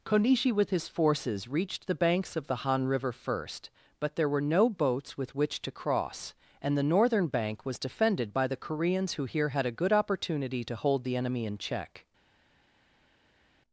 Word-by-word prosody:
Konishi 245 +4 +4
with 205 -2 +2
his 175 -3 0
forces 140 - 0
reached 170 +9 -3
the 185 - 0
banks 175 +1 +1
of 160 -4 -4
the 130 +1 -3
Han 130 -1 +2
River 135 -1 0
first, - - -6 0.3
but 150 +1 -3
there 155 -3 +2
were 145 0 +1
no 165 +10 +5
boats 140 - -1
with 135 -1 -6
which 145 +1 0
to - - -5
cross, - - -3 0.3
and 140 +1 0
the 140 0 +2
northern 205 +1 +4
bank 110 -5 -3
was 130 - -3
defended 130 - 0
by 130 0 +2
the 135 0 -4
Koreans, 175 +7 -1
who 140 - -3
here 150 +3 0
had 135 -2 0
a 120 - -5
good 185 +5 +2
opportunity 155 - 0
to 120 +1 -6
hold 135 +2 +1
the 125 0 -2
enemy 125 -2 -2
in 105 -1 -6
check. - - -6
145 Hz, 185 wpm, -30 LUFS, 130-180 Hz, 0.3 s, no